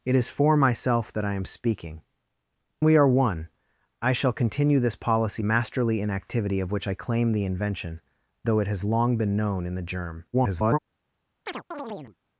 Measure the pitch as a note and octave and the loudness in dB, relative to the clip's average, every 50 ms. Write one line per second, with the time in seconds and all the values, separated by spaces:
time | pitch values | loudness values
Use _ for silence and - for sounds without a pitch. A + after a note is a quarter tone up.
0 | _ C3 B2+ C3 A#2+ - - - C#3+ D3+ D3+ D3 C#3+ B2+ A#2 - - C3 A#2+ A#2 | _ 2 2 2 2 0 0 2 4 4 6 6 4 4 2 0 0 0 0 0
1 | A2 - - G#2+ G#2 G2+ G2+ G2 F#2+ - - - - A#2+ G#2+ - - D#2+ D#2 D#2 | 0 -2 -4 -4 -2 -2 -2 -2 -4 -6 -8 -2 0 0 0 0 -6 -12 -12 -12
2 | _ _ _ _ _ _ _ _ _ _ _ _ _ _ _ _ D#3 D#3 D#3 D3+ | _ _ _ _ _ _ _ _ _ _ _ _ _ _ _ _ 2 4 6 6
3 | C#3+ C3+ B2 C3 C3 A2+ F2+ D#2+ D#2+ - _ _ _ _ _ _ _ _ _ _ | 6 6 4 4 2 2 0 -2 -6 -12 _ _ _ _ _ _ _ _ _ _
4 | A#2 B2 C3 - - C3 A2+ - A#2+ A2 - - C#3+ D3 D3 C3+ A#2+ A#2+ - - | -2 0 0 2 0 0 0 2 0 0 0 0 2 2 4 4 2 0 -2 -2
5 | - A#2+ A2+ A2+ A2+ G#2 - - G#2 G#2 A2 A#2 A#2 - - C3 B2 A2+ A2+ G#2 | -2 0 0 0 0 -2 -2 -2 -2 0 0 0 0 -2 -2 -2 0 0 0 -2
6 | G#2 G#2 G2+ F#2+ - - - A#2+ G2+ G2+ G2 F#2+ F#2 F2+ G2+ G2+ - G2+ F#2+ - | -2 -2 -4 -4 -6 -4 -4 -2 -2 0 -2 -2 -2 -2 -4 -4 -2 -4 -6 -6
7 | - - A#2 A#2 A#2+ A#2 A2 G#2+ G2+ F#2+ F#2 F2+ G#2 G#2 G2 - - E2 E2 D#2+ | -4 -2 0 0 0 0 0 0 0 -2 -2 -2 -2 -4 -4 -6 -8 -10 -10 -12
8 | _ _ _ _ _ _ _ _ _ A#2 A2 G#2+ G#2 G2+ G#2+ F#2 G2 G#2 A2+ A2+ | _ _ _ _ _ _ _ _ _ 0 0 2 0 0 -2 -2 -2 0 0 2
9 | A#2+ B2 B2 A2 A2 G2+ G2 G#2 G#2+ G#2 G2 F#2 F2 F2+ F2+ F#2 F2 E2+ F#2 F#2 | 2 2 0 0 0 0 0 0 0 0 -2 -2 -4 -4 -4 -6 -6 -6 -6 -6
10 | F2+ E2+ E2 E2 - _ - B2+ B2+ G#2+ F2+ E2+ A2 A2 D3 D3 _ _ _ _ | -6 -8 -10 -12 -14 _ -2 0 0 0 0 0 0 0 0 0 _ _ _ _
11 | _ _ _ _ _ _ _ _ _ G#4 F4 G#3+ - _ E4+ C#4+ C#4 A3+ G3+ D#3+ | _ _ _ _ _ _ _ _ _ -10 -10 -10 -12 _ -10 -10 -8 -8 -10 -10
12 | C#3+ A#2 G2 _ _ _ _ | -12 -16 -18 _ _ _ _